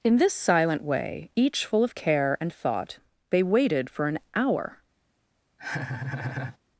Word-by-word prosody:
In 235 0 +6
this 375 +7 +5
silent 165 - +3
way, 145 +3 -4
each 255 +5 +3
full 220 0 +2
of 245 - -1
care 140 -3 +1
and 165 +1 -3
thought, - - -4 0.3
they 180 0 +4
waited 190 - +2
for 150 +3 -3
an 150 +1 -1 0.2
hour. 255 +4 -1
180 Hz, 130 wpm, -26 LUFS, 150-240 Hz, 0.3 s, In